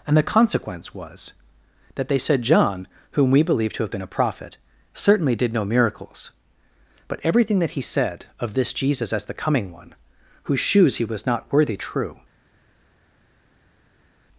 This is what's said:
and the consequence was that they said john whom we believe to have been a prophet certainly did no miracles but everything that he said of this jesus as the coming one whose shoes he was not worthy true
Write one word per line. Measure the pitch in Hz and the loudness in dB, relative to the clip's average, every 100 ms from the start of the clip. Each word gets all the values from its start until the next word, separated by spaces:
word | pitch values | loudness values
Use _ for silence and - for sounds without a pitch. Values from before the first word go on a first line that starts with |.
and | - 151 | 4 2
the | |
consequence | 151 220 233 123 - 87 - | 4 2 2 0 -4 -10 -12
was | 98 80 85 - - _ _ _ _ _ | -12 -14 -10 -12 -14 _ _ _ _ _
that | - 131 | -8 -2
they | 139 | 0
said | - 139 117 | 2 0 4
john | 180 131 92 92 _ _ | 4 4 -2 -12 _ _
whom | - 131 | 0 4
we | 139 | 4
believe | 160 127 110 | 4 0 0
to | - | -2
have | 107 | -4
been | 98 | -4
a | 92 | -6
prophet | - 120 - - - _ _ _ | -2 -2 -2 -16 -18 _ _ _
certainly | - - 208 151 | -2 2 4 2
did | 113 120 | 0 0
no | 113 | 0
miracles | 101 120 117 - - - - _ _ _ _ _ _ _ _ | 0 2 2 -2 -16 -12 -14 _ _ _ _ _ _ _ _
but | - | -4
everything | 160 208 226 202 | 0 2 2 0
that | 165 | 0
he | - | -2
said | - - 113 87 - _ | -2 0 -2 -4 -16 _
of | 117 | -4
this | 104 123 | 0 -2
jesus | - 135 143 110 | 0 -2 0 -2
as | 107 | -4
the | - | -4
coming | - - 143 95 | -6 -2 -2 -2
one | 85 95 - _ _ _ _ | -14 -20 -20 _ _ _ _
whose | - 135 | -4 -2
shoes | - 202 160 | 2 4 4
he | - | 2
was | 110 107 | -4 -4
not | - 120 - | -2 -4 0
worthy | 143 151 101 | 0 0 -4
true | - 139 95 - _ _ _ _ _ _ _ _ _ _ _ _ _ _ _ _ _ _ _ _ _ | -6 -6 -6 -10 _ _ _ _ _ _ _ _ _ _ _ _ _ _ _ _ _ _ _ _ _